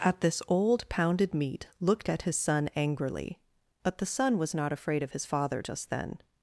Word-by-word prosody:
At 185 0 +3
this 165 -1 +3
old 215 +7 +3
Pounded 180 +2 +2
Meat 145 -3 -3
looked 195 +4 +2
at - - -1
his 175 -4 0
son 150 -2 +2
angrily, 150 +5 -2 0.4
but 185 0 -1
the 200 - -1
son 265 -1 +2
was 160 +1 -1
not 145 -2 0
afraid 150 0 -1
of 140 - -6
his - - -4
father 140 -3 -1
just - - -7
then. - - -4
165 Hz, 195 wpm, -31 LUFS, 145-185 Hz, 0.4 s, At